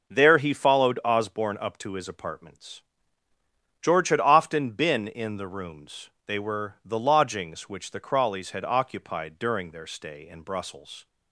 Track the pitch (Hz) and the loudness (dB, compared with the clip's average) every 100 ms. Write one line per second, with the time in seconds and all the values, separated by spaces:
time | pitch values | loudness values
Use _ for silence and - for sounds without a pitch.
0 | _ 107 147 160 143 135 139 135 127 120 | _ 6 8 8 4 2 4 6 4 2
1 | 120 113 104 - 107 104 107 _ 107 95 | 2 2 0 -4 -4 -4 -8 _ -10 -8
2 | 90 85 87 78 80 71 - - _ _ | -10 -10 -10 -10 -16 _ -20 -20 _ _
3 | _ _ _ _ _ _ _ _ - 180 | _ _ _ _ _ _ _ _ 2 2
4 | 170 151 139 156 - 151 131 104 165 127 | 4 2 6 6 6 -4 -4 -2 0 0
5 | 104 120 110 104 95 98 87 76 73 - | -2 -8 -8 -6 -8 -8 -10 -14 -18 -20
6 | - _ - 104 104 104 104 - 98 113 | -20 _ -6 -6 -4 -6 -8 -12 -6 -2
7 | 123 156 135 110 82 80 - 98 - 98 | 4 4 4 -2 -8 -12 -12 -12 -10 -12
8 | - 135 120 95 90 98 92 127 131 - | -2 0 0 -2 -8 -10 -2 -2 -2 -10
9 | - 85 80 78 117 107 87 80 78 - | -8 -8 -8 -6 -4 -2 -6 -14 -16 -14
10 | 80 73 80 82 80 95 - 73 71 - | -14 -16 -16 -18 -8 -8 -8 -16 -20 -20
11 | _ _ _ | _ _ _